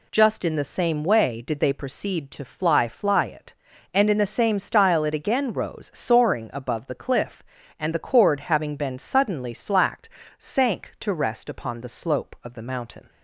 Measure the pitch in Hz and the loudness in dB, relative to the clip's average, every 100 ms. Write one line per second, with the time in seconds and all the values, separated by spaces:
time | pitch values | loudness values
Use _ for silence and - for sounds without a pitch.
0 | _ - 214 - 170 156 143 - 170 151 | _ 2 2 2 -2 -2 -2 0 0 0
1 | 151 220 147 113 127 147 147 135 135 - | 2 2 2 -2 -6 0 0 0 -4 -4
2 | 202 180 139 - 135 - 180 147 120 - | -2 -4 -6 -10 -10 -2 2 2 0 -4
3 | 202 196 120 67 - _ _ - _ 190 | 0 0 0 -8 -20 _ _ -20 _ 2
4 | 208 208 202 - 226 208 - 220 190 165 | 2 2 2 2 2 0 2 2 4 4
5 | 151 147 170 254 277 143 101 - - - | 2 -2 -2 -2 -2 -4 -4 -6 -8 -4
6 | - 240 233 123 110 139 131 113 123 127 | 4 4 4 0 -4 -6 -4 -4 -4 -8
7 | - 247 - - - - - _ 160 160 | 0 0 0 -8 -20 -20 -20 _ -4 -4
8 | - 247 185 143 - 156 151 143 139 127 | 2 4 4 2 0 0 0 -4 -4 -2
9 | - 262 269 156 123 120 - 196 139 - | 2 2 2 -4 -4 -4 0 2 2 -2
10 | - - - _ - - 254 180 - _ | -20 -20 -20 _ 0 2 2 0 -8 _
11 | - 165 127 110 - 135 131 117 120 - | -4 -2 -2 -2 -8 -6 -6 -6 -6 -4
12 | 170 143 - - 123 123 117 127 117 - | 0 0 -2 -14 -14 -10 -6 -6 -6 -14
13 | - _ | -18 _